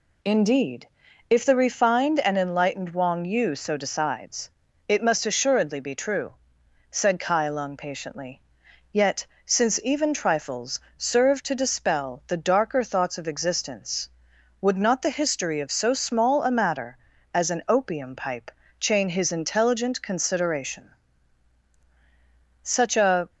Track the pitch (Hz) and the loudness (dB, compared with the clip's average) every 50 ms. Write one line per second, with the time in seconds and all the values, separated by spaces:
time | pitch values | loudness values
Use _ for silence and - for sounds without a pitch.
0 | _ _ _ _ _ 202 214 214 208 196 254 277 226 135 123 117 - _ _ _ | _ _ _ _ _ 2 2 4 4 4 4 2 2 0 -4 -10 -16 _ _ _
1 | _ - - _ _ _ 226 240 - 277 262 247 254 247 - - 240 233 233 247 | _ -20 -20 _ _ _ 2 4 4 4 4 4 4 2 2 2 2 4 4 4
2 | 269 294 311 294 - 196 196 196 185 180 175 175 180 190 - 190 185 175 165 180 | 2 2 2 2 2 2 2 2 0 0 2 2 2 2 0 -2 -8 -6 -2 0
3 | 180 175 170 175 175 175 208 240 240 185 143 - - - 156 139 139 131 - 160 | 0 0 0 -2 -2 -2 -2 0 0 0 -2 -4 -4 -4 -4 -4 -4 -6 -2 -2
4 | 156 147 127 107 95 - - - - - _ _ _ _ _ _ _ - 208 208 | -2 -2 -2 -6 -8 -14 -14 -14 -14 -14 _ _ _ _ _ _ _ 0 0 2
5 | 226 233 226 - - 220 - - - 277 269 226 175 147 151 139 131 139 135 - | 2 2 0 2 0 -2 -2 0 2 2 2 2 2 0 -4 -8 -8 -8 -10 -8
6 | - 214 208 175 127 - - _ _ _ _ _ _ _ _ _ _ _ - - | -6 -4 -4 -4 -4 -6 -12 _ _ _ _ _ _ _ _ _ _ _ -6 0
7 | - 208 185 175 - - 175 160 151 151 147 147 143 143 143 - - 143 139 - | 2 2 2 0 0 0 2 2 2 0 -2 -4 -6 -6 -8 -10 -10 -10 -10 -10
8 | - - - - 135 127 135 _ _ _ _ _ _ - - _ _ _ - 208 | -10 -12 -12 -12 -14 -14 -14 _ _ _ _ _ _ -20 -20 _ _ _ 2 2
9 | 208 190 - - - _ _ _ _ - - - 240 226 - - - 247 285 285 | 2 2 2 -2 -10 _ _ _ _ -2 0 2 2 2 0 -2 0 -2 0 2
10 | 302 302 294 - - 202 165 151 - - 131 123 120 131 - - _ _ _ _ | 2 0 0 0 2 2 2 2 0 -6 -8 -8 -8 -10 -10 -10 _ _ _ _
11 | - - - 240 254 269 277 269 _ - 277 240 269 254 - - _ 196 165 147 | -6 0 2 4 4 4 2 2 _ -4 -2 -2 -2 -2 -2 -2 _ 0 0 0
12 | 139 165 - 147 _ - 180 170 156 185 180 202 220 220 - 262 226 - - 185 | -2 -6 -10 -12 _ -6 -6 -2 2 2 4 4 2 2 0 -2 -2 0 0 0
13 | 180 180 - - 160 160 147 143 156 175 175 - - - 127 98 - - - - | 0 0 -2 -6 -6 -6 -6 -2 -2 -2 -2 -2 -6 -8 -12 -12 -10 -8 -8 -8
14 | - - _ _ _ _ _ _ _ _ _ _ - 196 196 190 202 220 254 262 | -8 -10 _ _ _ _ _ _ _ _ _ _ 0 0 2 4 2 2 2 2
15 | - 320 254 - 302 - - - 196 165 156 147 143 - - - - 233 269 262 | 0 -2 0 0 -2 -2 -2 -2 -4 -4 -2 -4 -4 -4 -4 0 0 0 0 0
16 | - - 240 220 226 254 277 294 - 262 247 233 208 175 156 143 117 120 - _ | -2 -2 0 2 2 2 2 2 0 0 0 2 2 0 0 -2 -6 -10 -14 _
17 | _ _ _ _ _ _ - 175 170 165 175 165 - - 220 269 262 - 170 147 | _ _ _ _ _ _ -2 0 0 0 -2 -4 0 2 2 2 2 -2 -8 -6
18 | 131 127 131 - - 135 127 117 _ - _ _ _ _ _ _ - - 220 202 | -6 -10 -12 -8 -8 -8 -8 -8 _ -18 _ _ _ _ _ _ -2 0 2 2
19 | 196 185 170 190 180 - 175 165 160 - - 214 226 240 247 220 240 247 254 - | 2 0 0 -2 -2 0 -2 -4 -4 -2 0 2 2 2 2 0 -2 -4 -4 -6
20 | - - 190 165 - - 190 175 180 170 160 143 127 - - - - - _ _ | -6 -6 -4 -4 -2 -2 0 0 0 0 -2 -4 -4 -8 -12 -12 -16 -20 _ _
21 | _ _ _ _ _ _ _ _ _ _ _ _ _ _ _ _ _ _ _ _ | _ _ _ _ _ _ _ _ _ _ _ _ _ _ _ _ _ _ _ _
22 | _ _ _ _ _ _ _ _ _ _ _ _ _ - - - 247 226 - 226 | _ _ _ _ _ _ _ _ _ _ _ _ _ -4 0 0 2 2 4 4
23 | 208 190 185 180 175 - _ _ | 4 4 4 2 0 -4 _ _